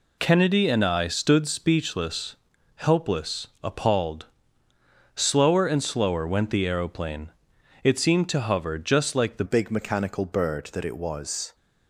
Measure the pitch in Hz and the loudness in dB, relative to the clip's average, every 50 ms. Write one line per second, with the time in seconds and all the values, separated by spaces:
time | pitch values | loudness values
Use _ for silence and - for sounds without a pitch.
0 | _ _ _ _ - - 170 175 180 185 196 202 202 165 123 113 104 90 87 87 | _ _ _ _ 2 4 4 6 6 4 4 2 2 2 2 2 2 2 2 0
1 | 85 85 - - - - 147 156 151 147 - - _ 165 160 160 147 - - 92 | 0 -2 -4 -2 2 4 4 4 4 -2 -8 -2 _ 0 0 2 0 -4 -6 -6
2 | 82 82 - - - - - _ _ _ _ _ _ _ _ - - 151 160 165 | -6 -4 -6 -8 -10 -10 -14 _ _ _ _ _ _ _ _ -4 2 2 2 2
3 | 165 - 92 80 78 - - - - - _ _ - 98 - - - 113 104 98 | 2 -2 -2 -2 -4 -6 -10 -10 -12 -16 _ _ -10 -10 -8 0 2 2 2 2
4 | 87 80 80 80 - _ _ _ _ _ _ _ _ _ _ _ _ _ _ _ | 0 -2 -6 -10 -16 _ _ _ _ _ _ _ _ _ _ _ _ _ _ _
5 | _ _ _ - - - - 143 139 151 170 185 190 151 151 143 135 - - 123 | _ _ _ -4 -4 2 4 6 6 6 6 4 2 2 0 -2 -2 -2 0 0
6 | 107 95 87 82 80 82 92 101 107 107 - 101 95 90 90 87 87 87 - - | 0 2 0 -2 -2 0 0 0 0 0 0 0 0 0 0 -2 -4 -4 -6 -8
7 | 85 80 76 76 78 82 _ _ _ _ _ _ _ _ _ - - 135 131 - | -6 -6 -6 -8 -10 -14 _ _ _ _ _ _ _ _ _ 0 2 2 2 4
8 | - 165 170 180 175 175 - 147 113 110 104 90 80 82 78 80 80 - 135 147 | 2 2 4 2 2 0 -2 -4 -2 0 -2 -2 -2 -4 -6 -6 -2 0 0 2
9 | 143 - - 135 120 107 - - 101 - - 117 107 - 110 107 - - 107 101 | 2 0 -2 -2 -2 -2 -2 -6 -4 2 2 0 2 0 -4 -6 -4 -2 -2 -2
10 | 101 95 - - 98 90 - 98 87 80 76 73 - - - 95 87 82 58 69 | -2 -2 -2 -4 -6 -2 0 0 0 0 -2 -6 -8 -8 -8 -6 -6 -6 -8 -6
11 | 85 85 76 73 71 - - - - - _ _ _ _ _ _ _ | -6 -6 -6 -6 -8 -8 -8 -8 -8 -10 _ _ _ _ _ _ _